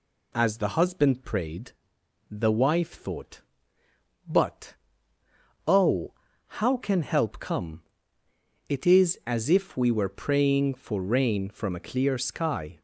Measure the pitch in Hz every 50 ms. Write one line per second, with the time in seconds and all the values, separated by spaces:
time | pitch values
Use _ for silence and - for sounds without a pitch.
0 | _ _ _ _ _ _ _ 120 117 110 110 - - - - 160 175 180 185 _
1 | 147 139 127 127 _ - - 98 82 80 80 95 123 - _ _ _ _ _ _
2 | _ _ _ _ _ _ 107 104 113 110 110 110 127 143 160 175 170 - - -
3 | - 101 85 73 69 _ - - _ _ _ _ _ _ _ _ _ _ _ _
4 | _ _ _ _ _ 170 156 170 135 87 - _ - - - _ _ _ _ _
5 | _ _ _ _ _ _ _ _ _ _ _ _ _ - 180 196 190 160 107 90
6 | 82 - _ _ _ _ _ _ _ _ - - 208 247 269 247 - - 196 180
7 | 156 - 160 147 117 110 - - - - 175 135 90 80 82 85 _ _ _ _
8 | _ _ _ _ _ _ _ _ _ _ _ _ _ _ 143 131 - 175 180 190
9 | 185 170 - - _ 127 120 117 113 127 170 196 - - - 127 123 120 117 107
10 | 101 95 - - - - 143 143 143 139 139 139 139 139 131 - _ - 110 98
11 | 92 95 117 131 135 123 107 101 98 95 - - - 98 90 87 - - - 127
12 | 131 139 135 123 - - _ - 165 160 135 92 78 78 80 -